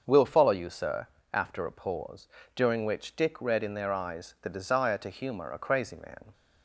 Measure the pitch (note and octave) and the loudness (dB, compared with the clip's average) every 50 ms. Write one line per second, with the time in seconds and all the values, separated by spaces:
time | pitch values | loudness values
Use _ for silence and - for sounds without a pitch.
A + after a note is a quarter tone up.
0 | _ - C3 C#3+ B2+ - - E3 D3 B2 G2+ F#2 E2+ F2 - - F2 D2+ B1 - | _ 8 8 8 8 8 6 6 6 6 6 2 -2 -8 -6 -4 -4 -4 -4 -4
1 | - _ _ _ _ _ - G#2 F2+ - - G2+ F2 - - - - G2+ F2+ D#2+ | -8 _ _ _ _ _ -2 -2 -2 -2 -6 -6 -6 -6 -8 -8 -8 -6 -6 -6
2 | - - - F#2 - _ - - - _ _ - B2+ A#2+ A#2 A#2 G#2+ G#2+ G2+ - | -8 -12 -14 -18 -20 _ -20 -20 -20 _ _ 2 2 2 2 0 -2 -2 -4 -4
3 | - - _ - D#3+ D#3+ D#3+ - B2 B2 A2+ A2 G#2+ G2+ G#2 G#2 G2+ G2 G2 F#2+ | -6 -14 _ 0 0 0 0 -4 -2 0 0 0 0 -4 -6 -4 -2 -2 -2 -2
4 | F2+ F2 E2+ E2 F2+ - _ _ - F#2+ F2 G2 G2 - C3 C3 C3 A#2 G#2 G2 | -4 -6 -8 -8 -12 -14 _ _ -10 -8 -8 -8 -2 0 0 2 2 0 -2 -2
5 | - G2+ - - C3 C3+ A#2 F#2 E2 B1 C2 - - - C#3 C3+ A2+ - - E2 | -4 -10 -10 -8 -8 -8 -8 -8 -8 -10 -10 -10 -2 -2 -2 -2 -2 -6 -12 -16
6 | - - - - - G#2 - _ _ _ _ _ | -16 -18 -18 -18 -20 -20 -20 _ _ _ _ _